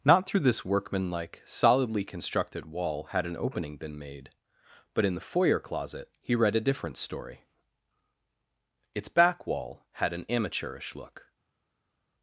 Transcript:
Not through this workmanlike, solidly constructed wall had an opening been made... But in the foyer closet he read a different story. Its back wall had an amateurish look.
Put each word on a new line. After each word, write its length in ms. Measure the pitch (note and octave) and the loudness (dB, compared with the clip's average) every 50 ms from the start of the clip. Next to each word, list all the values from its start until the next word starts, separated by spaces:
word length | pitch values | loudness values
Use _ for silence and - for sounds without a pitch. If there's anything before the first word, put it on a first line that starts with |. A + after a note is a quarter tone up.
| _ | _
Not 220 | C3+ E3 F#3 G3 | 8 6 6 6
through 140 | - - F#3+ | 0 0 4
this 260 | D3 C3 A2 - - | 4 4 2 2 0
workmanlike, 760 | F2+ G2 G2+ - - - F#2+ F#2+ F2+ F2 E2+ E2+ - - - - | 0 0 0 0 0 -2 0 0 0 -2 -4 -4 -6 -12 -20 -12
solidly 580 | - - - - A#2+ B2 C3+ C3 A2+ A2 G#2 F#2+ | -8 -2 4 6 6 6 6 2 0 0 -2 -4
constructed 640 | - - F2 - - - G#2 F2+ - - E2+ D2+ | -4 -8 -8 -8 -2 -2 -2 -2 -2 -6 -10 -10
wall 440 | D#2+ D#2 F2 F2+ E2 D2+ D2 D2+ - | -6 -6 -2 -2 -2 -2 -4 -8 -2
had 140 | - F#2 E2+ | -2 -2 -2
an 120 | F2 E2+ | -2 -4
opening 400 | - G#2+ C3+ C3+ G#2+ D#2+ D2 D2+ | -2 -4 -4 -2 -4 -6 -6 -8
been 220 | D2 D#2 D2+ D2+ D2 | -10 -10 -10 -8 -10
made... 320 | C#2+ C#2+ C#2 C#2 C2 - _ _ _ _ _ _ _ - - - _ _ _ | -10 -10 -12 -12 -16 -18 _ _ _ _ _ _ _ -20 -20 -20 _ _ _
But 120 | A#2 G2+ | 2 2
in 100 | G2 F2+ | 2 0
the 60 | E2 | -2
foyer 400 | - - - F3+ F#3 D#3+ G#2 E2 | -6 -2 0 2 4 4 4 2
closet 480 | - - F2 D2+ C#2+ C#2+ - C#2+ - _ _ _ | 0 -4 -4 -4 -4 -6 -8 -10 -10 _ _ _
he 160 | _ - A#2+ | _ 0 2
read 180 | A#2 A2+ G#2+ G2+ | 4 4 4 4
a 60 | A2+ | 2
different 380 | A2 C3+ C3+ - - D#2 C#2 | 0 0 -2 -2 -4 -8 -6
story. 480 | - - - D#2+ C#2 B1 B1 B1+ - _ _ _ _ _ _ _ _ _ _ _ _ _ _ _ _ _ _ _ _ _ _ _ _ _ _ _ _ _ _ _ | -8 -8 -6 -6 -8 -8 -10 -14 -16 _ _ _ _ _ _ _ _ _ _ _ _ _ _ _ _ _ _ _ _ _ _ _ _ _ _ _ _ _ _ _
Its 140 | G#2 - | -6 -6
back 400 | - _ E3+ E3+ F3 - - - | 0 _ 4 4 4 4 -2 -4
wall 360 | E2+ D2+ C#2 B1+ A#1+ - - _ _ _ | -4 -4 -2 -4 -8 -12 -16 _ _ _
had 180 | - - F2 | -2 -2 0
an 140 | E2 F2 E2 | 0 -4 -4
amateurish 680 | - A#2+ A#2+ G#2+ F2 - - - C2+ C2 C#2 - - - | -2 -2 0 0 -2 -4 -6 -6 -6 -8 -10 -12 -12 -12
look. 340 | - B1+ - _ - - _ _ _ _ _ _ _ _ _ _ _ _ _ _ _ _ _ _ _ | -12 -14 -14 _ -20 -20 _ _ _ _ _ _ _ _ _ _ _ _ _ _ _ _ _ _ _